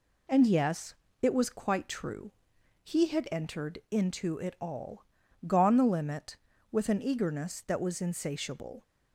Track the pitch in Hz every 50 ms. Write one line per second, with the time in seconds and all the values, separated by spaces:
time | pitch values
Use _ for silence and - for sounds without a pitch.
0 | _ _ _ _ _ - 262 277 262 226 190 156 143 147 170 - - - - _
1 | _ _ _ _ - 254 262 254 240 - - - - - 196 185 - - - -
2 | - - - - - 208 _ _ _ _ _ _ _ _ _ _ _ - - 311
3 | 339 311 294 311 247 - - 165 160 - - 170 147 151 175 - _ _ - 220
4 | 190 185 - - - 170 160 - - 180 - _ 175 170 147 117 - - 214 -
5 | _ _ _ _ _ _ _ _ - 170 190 180 180 202 233 254 262 233 185 160
6 | 151 147 147 156 _ - - _ _ _ _ _ _ _ - 220 214 - 214 -
7 | - 262 277 233 208 165 151 143 147 180 - - - - 175 - - 180 175 -
8 | 185 175 170 - - 180 - 165 - - 165 160 - - - - _ _ _ _
9 | _ _